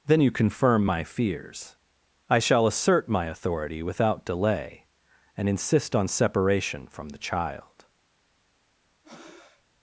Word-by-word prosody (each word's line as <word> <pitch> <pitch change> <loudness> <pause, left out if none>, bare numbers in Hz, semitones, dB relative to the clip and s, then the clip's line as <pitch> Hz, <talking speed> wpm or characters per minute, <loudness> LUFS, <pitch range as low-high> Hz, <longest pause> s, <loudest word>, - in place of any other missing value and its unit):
Then 155 +2 +5
you 130 -4 +5
confirm 115 -1 +3
my 90 -5 -1
fears. - - -6 0.5
I 120 - +6
shall 115 0 +4
assert 170 - +2
my 100 -7 -1
authority 80 -1 -5
without 100 +5 -1
delay, 100 +4 -3 0.5
and 100 -1 -2
insist 100 -2 +1
on - - +1
separation 95 -8 0
from 75 - -14
the 70 - -15
child. - - -7
100 Hz, 115 wpm, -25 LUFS, 85-115 Hz, 0.5 s, I